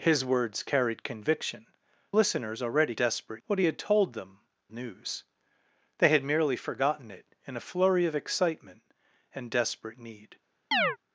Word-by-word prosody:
His 155 -6 +4
words 125 -4 0
carried 125 -5 0
conviction 155 - -3 0.5
listeners 125 - +2
already 120 +1 +2
desperate. 115 -1 -2
What 205 -2 0
he 180 - +4
had 160 - 0
told 210 -7 +2
them 95 -2 -12 0.3
news. 115 -3 -8 0.8
They - - +7
had 150 -3 +4
merely 150 -3 +2
forgotten 140 -4 -2
it 95 - -15 0.2
in - - -9
a - - -6
flurry 185 0 +2
of 160 -3 0
excitement 160 - -2 0.5
and 125 -3 -9
desperate 115 -1 -2
need. 110 -3 -16
130 Hz, 140 wpm, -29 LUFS, 115-160 Hz, 0.8 s, They